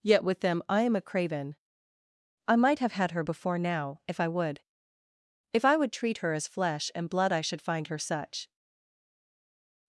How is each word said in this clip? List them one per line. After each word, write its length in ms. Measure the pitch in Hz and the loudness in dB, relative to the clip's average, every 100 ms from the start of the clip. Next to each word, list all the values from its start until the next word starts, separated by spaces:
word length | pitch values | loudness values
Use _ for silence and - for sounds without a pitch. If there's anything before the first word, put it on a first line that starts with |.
Yet 200 | 208 208 | 6 4
with 160 | 180 185 | 4 0
them 240 | 185 170 - | 0 0 0
I 140 | 202 | 0
am 140 | 247 | 2
a 60 | 214 | 0
craven. 540 | - 190 175 151 139 147 _ _ _ _ _ _ _ _ - | 0 -2 -2 -4 -6 -12 _ _ _ _ _ _ _ _ 2
I 80 | |
might 240 | 233 262 294 | 4 6 4
have 140 | 247 | 0
had 180 | 190 180 | 0 -2
her 120 | 165 | 0
before 360 | 156 160 185 175 | -4 -4 -4 -2
now, 420 | 175 170 143 139 - | -2 -2 -4 -8 -10
if 100 | 175 | -2
I 100 | 170 | -2
would. 320 | 175 160 143 _ _ _ _ _ _ _ _ _ | 0 -2 -4 _ _ _ _ _ _ _ _ _
If 120 | 226 | 2
I 120 | 262 311 | 4 4
would 160 | 262 | 2
treat 260 | - 233 214 | 0 -4 -2
her 140 | 175 | -2
as 160 | 156 - | -2 -4
flesh 420 | - 180 147 - | -2 -2 -2 -6
and 160 | 170 170 | -6 -4
blood, 220 | 185 190 | 0 0
I 100 | 170 | 0
should 200 | 156 165 | -2 -6
find 260 | - 165 156 | -4 -4 -4
her 100 | 156 | -6
such. 520 | - 156 - - - _ _ _ _ _ _ _ _ _ _ _ _ _ _ | -4 -6 -6 -12 -14 _ _ _ _ _ _ _ _ _ _ _ _ _ _